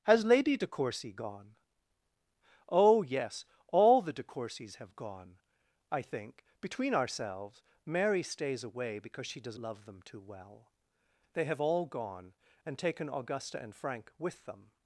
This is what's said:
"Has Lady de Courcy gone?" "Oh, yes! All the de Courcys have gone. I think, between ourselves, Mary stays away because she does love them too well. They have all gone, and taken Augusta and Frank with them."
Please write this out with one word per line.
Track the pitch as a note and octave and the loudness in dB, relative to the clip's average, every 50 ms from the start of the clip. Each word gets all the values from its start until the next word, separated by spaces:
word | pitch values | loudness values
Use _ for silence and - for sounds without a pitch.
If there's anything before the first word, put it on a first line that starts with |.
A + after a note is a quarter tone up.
| _ | _
"Has | - A3 A#3 G#3+ | 8 8 8 8
Lady | A3 A#3+ C4 C#4+ D4+ C#4 | 6 6 8 8 4 2
de | - F#3 | 2 0
Courcy | - - - C#3 B2 A2+ - - A#2 | -4 0 0 0 0 0 -4 -10 -12
gone?" | F#2+ G#2+ A#2 G#2+ G2+ G2+ G2+ G#2 G#2+ _ _ _ _ _ _ _ _ _ _ _ _ _ _ _ _ _ _ - - _ _ | -8 -6 -8 -8 -8 -10 -16 -20 -20 _ _ _ _ _ _ _ _ _ _ _ _ _ _ _ _ _ _ -20 -20 _ _
"Oh, | - E3+ F3+ G3+ G#3+ A3+ A3+ F#3 | 2 6 8 8 8 8 6 4
yes! | B2 B2+ C3 B2 G#2 - - - _ _ _ _ | 0 -2 -2 -2 -4 -8 -14 -14 _ _ _ _
All | - - F3 G#3 A3+ B3+ C4 | 2 4 6 8 8 8 6
the | F#3+ E3 B2 | 4 -2 -6
de | - A#2+ | -6 -10
Courcys | - - C#3 A#2+ A2 - - A#2+ G#2 - | -8 -6 -6 -6 -6 -8 -10 -12 -14 -12
have | - A#2+ F#2 _ | -14 -16 -16 _
gone. | - A#2 G#2+ G2 F#2 F2+ F2+ F2+ _ _ _ _ _ _ _ _ _ _ _ | -10 -10 -10 -10 -12 -16 -18 -20 _ _ _ _ _ _ _ _ _ _ _
I | - C3+ | -4 -4
think, | A#2+ - - A2+ G#2 A#2 - - _ _ _ _ | -4 -4 -8 -8 -8 -10 -16 -20 _ _ _ _
between | - F#3 - - B3+ C#4 A#3+ | -10 -8 -4 -4 -2 2 2
ourselves, | D3+ B2+ A#2 - - A#2+ G#2 F#2+ F#2+ G2+ G#2 - - _ _ _ _ _ | 2 2 2 -2 -6 -6 -6 -6 -8 -10 -12 -14 -20 _ _ _ _ _
Mary | D#3 D#3+ F3 G3 G#3+ G3+ F#3 D3+ | -4 0 2 2 2 2 0 -2
stays | - - - D#3+ C#3 C3+ A#2 B2 | -4 -6 -6 -4 -4 -4 -4 -6
away | A2+ F#2+ B2 B2 A#2 G#2+ | -8 -6 -6 -6 -4 -6
because | G#2+ G2+ A#2 - - A#2+ | -6 -10 -10 -12 -10 -10
she | - - C3+ | -10 -10 -10
does | A2 B2 G#2+ A#2+ | -10 -10 -10 -8
love | A2+ A2+ A2 G#2 G2+ | -8 -8 -10 -10 -14
them | A2 G2 F#2+ | -18 -18 -18
too | - - - G#2+ | -18 -16 -18 -16
well. | G2 G2+ G2+ F#2 F#2 G2+ G#2 A2+ A#2 _ _ _ _ _ _ _ _ _ _ _ _ _ _ | -14 -14 -16 -16 -16 -18 -20 -20 _ _ _ _ _ _ _ _ _ _ _ _ _ _ _
They | E3 D#3 | -2 -2
have | C#3+ D#3+ C3+ | -2 -2 0
all | D3 D3+ E3+ F3 E3+ | 0 2 2 0 0
gone, | C3+ - B2+ A2+ G2+ F#2+ F2+ F2+ F#2 - _ _ _ _ _ _ | -2 -6 -6 -6 -6 -8 -10 -14 -18 -20 _ _ _ _ _ _
and | D#3 C#3 - | -10 -8 -2
taken | - E3+ D3+ - E3 C#3+ | -4 -4 -2 -2 -6 -6
Augusta | C3 C#3 A#2+ - C#3 C3+ - - - - | -6 -6 -6 -6 -6 -6 -6 -8 -10 -10
and | - A2 - | -10 -12 -14
Frank | - - C#3 B2+ A2+ G#2 - _ | -8 -6 -6 -6 -6 -10 -18 _
with | _ D3+ F3+ - - _ | _ -8 -8 -8 -8 _
them." | - G2 G2 G2+ G#2+ _ _ _ | -16 -16 -16 -20 _ _ _ _